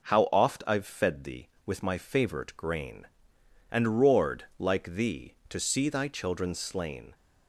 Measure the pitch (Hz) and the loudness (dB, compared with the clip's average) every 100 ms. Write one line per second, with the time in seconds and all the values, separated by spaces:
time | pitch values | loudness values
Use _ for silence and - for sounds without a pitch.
0 | - 107 101 98 123 - - 104 98 - | 4 4 6 4 4 2 -2 -2 -4 0
1 | 98 71 69 64 - _ - 95 95 90 | 0 0 -10 -12 -16 _ -6 -4 -2 -4
2 | - 135 110 76 62 - 80 80 65 50 | -2 0 0 -4 -10 -8 -4 -4 -6 -12
3 | - _ _ _ _ - _ 117 117 110 | -20 _ _ _ _ -20 _ 0 2 6
4 | 139 120 73 64 - - 92 95 - 87 | 6 6 4 -4 -14 -4 0 0 -2 -4
5 | 117 71 62 _ - 95 - 131 143 139 | -4 -4 -12 _ -10 -6 -2 0 0 -2
6 | 143 - 92 87 90 85 - 92 82 65 | -6 -4 -4 -2 -4 -4 -6 -6 -6 -8
7 | 55 - _ _ | -16 -20 _ _